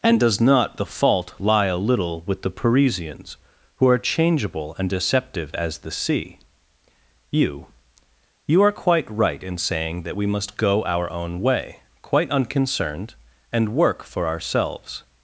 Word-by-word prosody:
And 230 0 +6
does 115 - +3
not 125 -1 +4
the - - -2
fault - - 0
lie 105 0 +3
a 90 -2 -1
little 90 -6 -1
with 95 +2 -4
the - - -2
Parisians, 115 - 0 0.4
who 130 - +4
are 125 0 +5
changeable 125 - 0
and 95 0 -1
deceptive 95 - -1
as 80 -2 -4
the - - -11
sea? - - -2 0.9
You - - 0 0.8
You 175 +7 +6
are 205 - +6
quite 175 -6 +1
right 110 +1 0
in 90 -2 -7
saying 80 0 -2
that 85 +4 -8
we 100 0 -2
must 105 0 -3
go 105 0 +1
our 85 0 -1
own 85 +1 -6
way, 130 0 -1 0.2
quite - - +1
unconcerned, 135 - -1 0.4
and 115 0 0
work 170 - +2
for 90 - -4
ourselves. 80 0 -3
100 Hz, 155 wpm, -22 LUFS, 85-130 Hz, 0.9 s, And